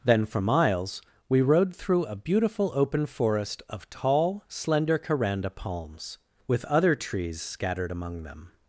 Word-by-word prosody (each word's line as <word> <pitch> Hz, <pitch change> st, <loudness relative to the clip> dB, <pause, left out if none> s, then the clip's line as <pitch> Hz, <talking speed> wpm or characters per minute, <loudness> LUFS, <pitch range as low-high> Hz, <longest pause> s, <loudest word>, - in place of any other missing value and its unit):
Then 115 Hz, -4 st, +5 dB
for 110 Hz, -1 st, -3 dB
miles 100 Hz, -, +2 dB, 0.3 s
we 130 Hz, 0 st, +4 dB
rode 170 Hz, +7 st, +4 dB
through 175 Hz, -3 st, +1 dB
a 105 Hz, -, -8 dB
beautiful 205 Hz, -, +1 dB
open 150 Hz, +2 st, +1 dB
forest 110 Hz, -7 st, -1 dB
of -, -, -11 dB
tall, 165 Hz, +9 st, +1 dB
slender 155 Hz, 0 st, +1 dB
caranda 100 Hz, -, -1 dB
palms, 80 Hz, -4 st, -9 dB, 0.3 s
with 125 Hz, -2 st, 0 dB
other 155 Hz, +2 st, +5 dB
trees 85 Hz, -, -5 dB
scattered 90 Hz, -1 st, -4 dB
among 85 Hz, -1 st, -8 dB
them. 80 Hz, +3 st, -16 dB
120 Hz, 145 wpm, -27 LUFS, -, 0.3 s, Then